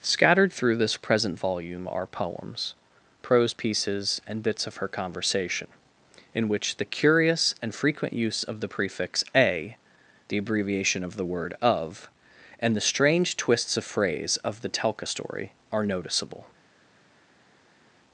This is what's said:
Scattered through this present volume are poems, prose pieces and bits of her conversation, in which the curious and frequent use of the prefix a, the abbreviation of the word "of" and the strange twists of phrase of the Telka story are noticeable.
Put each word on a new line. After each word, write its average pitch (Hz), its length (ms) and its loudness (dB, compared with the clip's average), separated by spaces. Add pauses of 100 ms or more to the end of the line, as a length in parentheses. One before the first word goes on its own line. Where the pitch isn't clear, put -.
Scattered 175 480 6
through 117 260 2
this 110 200 2
present 104 420 0
volume 90 480 -4
are 92 200 -4
poems, - 680 -8 (480)
prose 120 320 4
pieces 101 720 -2
and 107 140 -6
bits 107 240 -2
of 107 120 -10
her 98 100 -4
conversation, 92 800 -2 (680)
in 113 160 0
which 104 300 0
the 101 80 -2
curious 160 760 4
and 113 140 -6
frequent - 380 0
use 113 300 -2
of 107 180 -6
the 104 80 -4
prefix - 580 -4 (100)
a, 98 400 2 (540)
the 101 80 -2
abbreviation 101 680 0
of 90 140 -6
the 98 80 -2
word 87 380 -4
"of" 90 480 0 (480)
and 117 180 2
the - 140 2
strange 160 460 4
twists - 380 2
of 110 100 -2
phrase 82 600 0
of 110 160 -4
the - 80 -6
Telka - 400 -2
story - 460 -8 (200)
are 107 140 0
noticeable. - 640 -4 (1700)